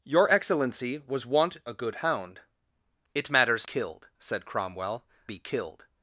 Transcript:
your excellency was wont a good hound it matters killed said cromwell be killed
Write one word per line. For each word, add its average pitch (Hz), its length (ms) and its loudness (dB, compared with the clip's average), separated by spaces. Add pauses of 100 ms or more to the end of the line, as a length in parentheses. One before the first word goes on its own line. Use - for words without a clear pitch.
your 170 280 4
excellency 139 640 0
was 135 300 -6
wont 151 380 2
a 120 80 -10
good 110 240 -6
hound 98 440 -4 (720)
it 143 160 -4
matters 120 380 4
killed - 460 -6 (100)
said - 260 -6
cromwell 95 600 -6 (200)
be 101 140 -10
killed 90 460 -6 (160)